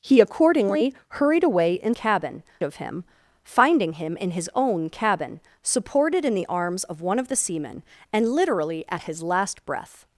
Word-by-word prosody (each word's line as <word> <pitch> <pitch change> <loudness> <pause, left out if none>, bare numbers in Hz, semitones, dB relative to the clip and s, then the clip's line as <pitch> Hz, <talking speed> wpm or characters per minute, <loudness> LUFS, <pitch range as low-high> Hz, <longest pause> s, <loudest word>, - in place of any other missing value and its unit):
He 270 -3 +5
accordingly 255 - +4 0.2
hurried 305 +5 +2
away 175 - +3
in 220 +5 -1
cabin 205 -10 -1 0.2
of 145 - -4
him, 175 +3 -9 0.4
finding 245 - +4
him 160 +1 -7
in 185 -3 -4
his 175 0 -5
own 210 -12 0
cabin, 195 -7 -2 0.2
supported 295 +6 +1
in 245 - +1
the 180 -3 -2
arms 175 +1 -2
of 170 -2 -12
one 190 +8 -1
of 255 - -5
the 265 - -4
seamen, 165 - -2 0.3
and 225 +2 +2
literally 165 - 0
at 180 - -6
his 160 0 -9
last 180 +3 -2
breath. - - -9
195 Hz, 170 wpm, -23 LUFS, 170-260 Hz, 0.4 s, He